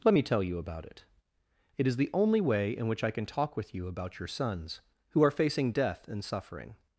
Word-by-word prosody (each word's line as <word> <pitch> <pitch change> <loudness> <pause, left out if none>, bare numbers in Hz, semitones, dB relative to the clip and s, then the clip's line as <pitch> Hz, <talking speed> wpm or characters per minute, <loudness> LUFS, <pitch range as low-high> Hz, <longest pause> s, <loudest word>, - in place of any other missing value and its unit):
Let 220 -3 +8
me 145 - +7
tell 115 -6 +1
you 90 -2 -3
about 80 -1 -8
it. - - -19 0.7
It 140 - +1
is 130 -1 +2
the 140 - +2
only 215 +4 +5
way 110 - +2
in 115 -1 -3
which 110 0 -2
I 110 - +2
can 110 -1 -4
talk 145 +6 -2
with 110 - -6
you 90 -1 -6
about 90 0 -8
your - - -8
sons 95 - -5 0.3
who 155 - +6
are 145 - +7
facing 145 -4 +1
death 135 +3 -1
and 105 -3 -7
suffering. - - -8
115 Hz, 230 wpm, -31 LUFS, 95-145 Hz, 0.7 s, Let